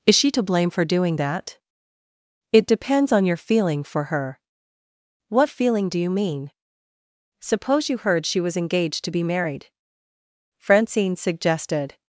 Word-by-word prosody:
"Is 215 - +9
she 280 +8 +5
to 255 -4 0
blame 175 -2 +1
for 175 - 0
doing 175 -1 0
that?" 155 - -5 0.9
"It 220 -3 +7
depends 275 +6 +1
on 210 -4 +5
your 175 -2 +1
feeling 170 -6 0
for 150 +1 -4
her." 140 -3 -5 0.9
"What 265 +7 +3
feeling 240 -9 0
do 175 0 -3
you 175 +1 -1
mean?" 165 -8 -3 0.9
"Suppose 275 +7 -1
you 265 - -1
heard 180 -8 0
she 185 - 0
was 175 0 -3
engaged 170 -2 -1
to 175 - -4
be 175 0 -2
married?" 170 -4 -4 0.9
Francine 200 -2 +2
suggested. 160 -5 -2
180 Hz, 150 wpm, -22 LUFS, 165-220 Hz, 0.9 s, Is